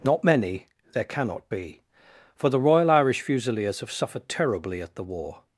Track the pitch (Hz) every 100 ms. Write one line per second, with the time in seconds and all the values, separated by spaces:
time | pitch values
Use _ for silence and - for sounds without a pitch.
0 | - 156 175 147 92 95 _ _ _ 120
1 | 104 143 120 87 _ 98 87 - _ _
2 | _ - _ _ 143 131 143 160 170 151
3 | 135 127 - 135 120 110 101 98 117 -
4 | 143 127 - - 151 95 92 90 85 -
5 | 92 90 76 - _